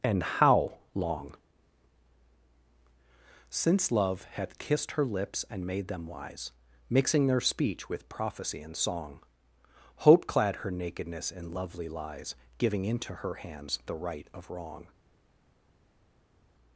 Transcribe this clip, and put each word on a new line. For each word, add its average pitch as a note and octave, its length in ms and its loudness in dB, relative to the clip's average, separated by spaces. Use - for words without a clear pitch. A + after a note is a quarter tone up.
And G2+ 200 2
how A#2+ 540 4
long D2+ 400 -2
Since - 400 2
Love F#2+ 320 0
hath - 360 -8
kissed - 360 -2
her D3 120 0
lips G2+ 440 -4
and F#2 180 -4
made F#2 220 -4
them E2+ 180 -6
wise, C#2+ 460 -12
Mixing C3+ 380 4
their B2+ 140 2
speech - 480 -2
with - 180 -6
prophecy - 540 -6
and D#2+ 160 -12
song! E2 420 -4
Hope D#3+ 280 10
clad G#2 320 2
her G2 140 -4
nakedness E2+ 600 -6
in E2+ 180 -8
lovely F2 380 -6
lies, D#2 460 -8
Giving G2+ 260 2
into A#2 300 -2
her F2+ 200 -4
hands D2 520 -10
the E2+ 80 -4
right D#2+ 380 -6
of - 160 -14
wrong! D#2+ 380 -10